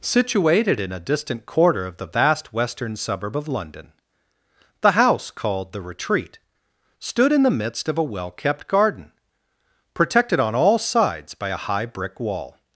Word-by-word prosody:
SITUATED 215 - +3
in 95 -2 -4
a 95 - -7
distant 140 - -4
quarter 165 - +3
of 90 -1 -11
the 95 - -9
vast 155 - +2
western 120 0 -3
suburb 105 +3 -4
of 150 +1 -5
London, 105 - -8 0.9
the - - +7
house - - +3
called 95 -3 -5
The 105 - -7
Retreat 90 -1 -4 0.6
stood 250 +4 +2
in 290 -2 +5
the 265 - +5
midst 115 +4 -3
of 155 +1 -1
a 160 -2 0
well 90 -3 -7
kept 145 - -3
garden, 205 +2 +1 0.8
protected 240 0 +3
on 110 +1 +1
all 200 - +5
sides 225 -1 0
by 100 - -5
a 95 -3 -5
high 100 +3 -2
brick 95 -5 -9
wall. - - -6
120 Hz, 165 wpm, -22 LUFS, -, 0.9 s, the